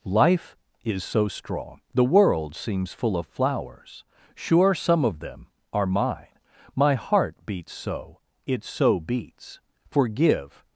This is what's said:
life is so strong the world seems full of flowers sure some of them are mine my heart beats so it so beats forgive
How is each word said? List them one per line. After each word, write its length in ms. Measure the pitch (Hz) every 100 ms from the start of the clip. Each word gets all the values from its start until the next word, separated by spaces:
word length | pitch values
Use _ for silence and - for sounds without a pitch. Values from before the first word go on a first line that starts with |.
life 520 | 95 101 143 185 - _ _ _
is 200 | 113 95
so 240 | - 113 107
strong 540 | - - 82 73 71 _
the 100 | 123
world 520 | 123 180 185 82 76
seems 360 | - - 95 92
full 240 | - 120
of 120 | 92 85
flowers 760 | - 131 131 64 - - - _ _ _
sure 400 | - - 165 190
some 320 | 185 - 170
of 140 | 127 76
them 300 | 78 62 60 _ _
are 140 | 104
mine 540 | 95 95 123 95 - _ _ _ -
my 200 | - 143
heart 400 | 131 - 202 98 -
beats 280 | - 95 85
so 440 | - - 78 - - _ _ -
it 160 | 127
so 360 | - - 135 95
beats 600 | 80 123 92 _ - - _ _
forgive 800 | _ 143 123 107 160 90 69 - _